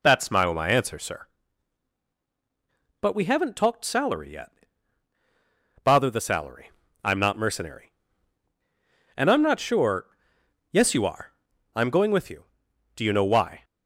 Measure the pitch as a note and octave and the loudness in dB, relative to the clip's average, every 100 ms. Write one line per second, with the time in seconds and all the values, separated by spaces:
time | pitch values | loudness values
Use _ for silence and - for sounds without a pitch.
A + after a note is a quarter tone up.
0 | D3 C3 - G2 F2+ D#2+ E2 A#2+ - - | 4 2 2 0 0 0 0 0 0 -12
1 | - - - _ _ _ _ _ _ _ | -14 -14 -16 _ _ _ _ _ _ _
2 | _ _ _ _ _ _ _ _ _ _ | _ _ _ _ _ _ _ _ _ _
3 | G3+ G3 F#3 C#4+ F4+ - A3 - - - | -2 -2 -2 0 -2 0 -2 0 -4 -2
4 | C#4+ D#2 C#2+ D2 - _ _ _ _ _ | -2 -6 -8 -16 -16 _ _ _ _ _
5 | _ _ _ _ _ _ _ _ - C#3+ | _ _ _ _ _ _ _ _ 4 4
6 | C3 A2 - F2 C#2+ B1+ - _ _ _ | 2 -4 -4 -4 -4 -18 -20 _ _ _
7 | G2+ G2 G2+ G#2 G#2+ - E2 - _ _ | -4 0 0 -2 -6 -6 -12 -14 _ _
8 | _ _ _ _ _ _ _ _ _ _ | _ _ _ _ _ _ _ _ _ _
9 | _ - C#3+ C#4 D4+ C#4 - A3+ A#2+ F#2+ | _ -2 2 4 2 0 -2 0 2 0
10 | - _ _ _ _ _ _ F3+ A#3 C3+ | -6 _ _ _ _ _ _ 0 2 0
11 | F#2+ D#2 - _ _ _ _ A2+ A#2+ D#3 | -2 -4 -20 _ _ _ _ -2 0 2
12 | G#3 G3 - D2 _ _ _ _ _ - | 2 0 -4 -20 _ _ _ _ _ -4
13 | G#2+ G2+ G2 A2+ F2 D2+ _ _ | 0 2 4 2 2 -8 _ _